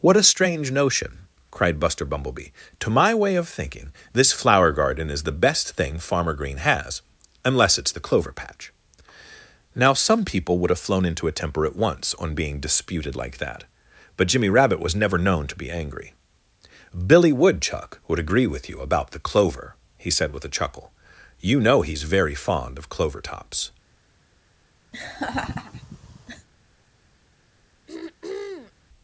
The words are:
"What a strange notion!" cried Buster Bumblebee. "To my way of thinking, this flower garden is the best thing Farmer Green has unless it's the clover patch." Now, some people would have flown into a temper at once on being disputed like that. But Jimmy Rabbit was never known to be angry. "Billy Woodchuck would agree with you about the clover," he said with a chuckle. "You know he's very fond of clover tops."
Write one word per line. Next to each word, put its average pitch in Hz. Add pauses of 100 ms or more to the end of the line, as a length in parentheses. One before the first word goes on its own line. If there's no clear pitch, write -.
"What 185
a 208
strange 165
notion!" - (240)
cried 85
Buster 80
Bumblebee. 71 (300)
"To -
my 156
way 202
of 170
thinking, - (200)
this 135
flower 95
garden 73
is 71
the 80
best -
thing 78
Farmer 85
Green 69
has 69 (420)
unless 127
it's -
the -
clover -
patch." - (1000)
Now, 131
some 220
people 90
would 87
have -
flown 95
into 82
a 78
temper 78
at -
once 90
on 80
being 73
disputed 78
like 62
that. - (500)
But 92
Jimmy 120
Rabbit 107
was 82
never 101
known 85
to -
be 65
angry. 76 (960)
"Billy 165
Woodchuck -
would 82
agree 95
with 67
you 69
about 71
the -
clover," 90 (220)
he -
said -
with 69
a 73
chuckle. - (480)
"You 117
know 117
he's 76
very 78
fond 65
of -
clover -
tops." - (4000)